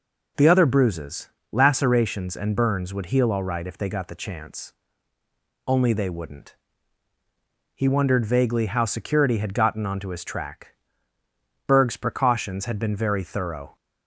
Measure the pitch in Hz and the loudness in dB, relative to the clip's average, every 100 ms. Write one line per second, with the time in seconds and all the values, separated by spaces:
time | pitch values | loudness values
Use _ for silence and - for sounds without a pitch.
0 | _ _ _ - 147 180 151 135 123 87 | _ _ _ 2 6 6 4 4 2 0
1 | 73 - - _ _ 117 139 135 131 123 | -8 -12 -16 _ _ 2 2 4 2 2
2 | 113 104 92 80 104 104 117 98 90 98 | 0 -4 -8 -6 -2 0 0 -2 -4 -6
3 | 90 131 120 98 92 85 87 - 101 101 | -2 0 2 0 -2 -4 -6 -6 -4 -4
4 | 87 85 - 82 78 - - _ _ _ | -8 -10 -10 -10 -12 -14 -18 _ _ _
5 | _ _ _ _ _ _ - 131 123 107 | _ _ _ _ _ _ -2 2 2 2
6 | 98 85 80 71 - _ _ _ _ _ | -2 -4 -8 -12 -18 _ _ _ _ _
7 | _ _ _ _ _ _ _ _ 135 139 | _ _ _ _ _ _ _ _ 0 2
8 | 139 127 110 123 123 120 107 110 113 - | 2 2 2 2 2 0 0 0 -2 -4
9 | - 151 139 110 101 98 110 110 101 98 | 0 2 2 0 -2 0 0 0 -4 -4
10 | 98 87 - 92 73 73 - _ _ _ | -6 -8 -8 -8 -8 -12 -20 _ _ _
11 | _ _ _ _ _ _ - 135 127 - | _ _ _ _ _ _ 2 4 4 0
12 | 120 - 131 117 - 95 120 107 107 101 | -6 0 0 0 -2 -6 -4 -4 -2 0
13 | 107 101 90 104 90 76 71 _ _ _ | 0 0 -2 -6 -4 -6 -12 _ _ _